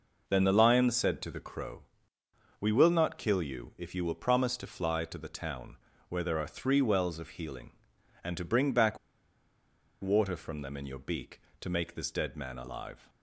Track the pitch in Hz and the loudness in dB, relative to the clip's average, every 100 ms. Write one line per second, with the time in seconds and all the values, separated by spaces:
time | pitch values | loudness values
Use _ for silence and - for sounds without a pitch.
0 | _ _ _ 95 95 101 113 123 123 - | _ _ _ 2 6 6 8 6 2 2
1 | 98 80 82 73 - - 64 58 - _ | 0 -2 -6 -10 -10 -10 -8 -12 -18 _
2 | _ _ _ _ _ _ 107 107 170 170 | _ _ _ _ _ _ 0 6 6 6
3 | 160 - 113 98 78 65 58 - 87 92 | 0 0 0 2 0 -6 -10 -12 -8 -2
4 | 85 80 - 123 123 - - - 85 82 | -2 -2 2 2 2 -4 -10 -4 -2 -2
5 | 82 85 76 - 82 65 57 55 _ _ | -4 -8 -10 -8 -8 -8 -12 -18 _ _
6 | _ 90 85 80 76 - 131 143 120 95 | _ -2 0 -2 -2 -4 0 2 4 2
7 | 90 80 80 - 78 65 60 _ _ _ | 2 -4 -10 -8 -8 -8 -14 _ _ _
8 | _ _ 92 87 87 117 143 123 110 - | _ _ -6 -4 0 2 2 4 2 0
9 | _ _ _ _ _ _ _ _ _ _ | _ _ _ _ _ _ _ _ _ _
10 | 95 104 95 87 - 76 69 71 69 65 | 2 2 2 -2 -6 -8 -6 -8 -8 -8
11 | 69 82 - - _ _ 90 87 87 - | -4 -4 -6 -18 _ _ -2 -2 -2 -6
12 | 78 - 76 76 67 64 62 60 53 53 | -4 -2 -4 -4 -8 -8 -10 -10 -10 -14
13 | - _ | -20 _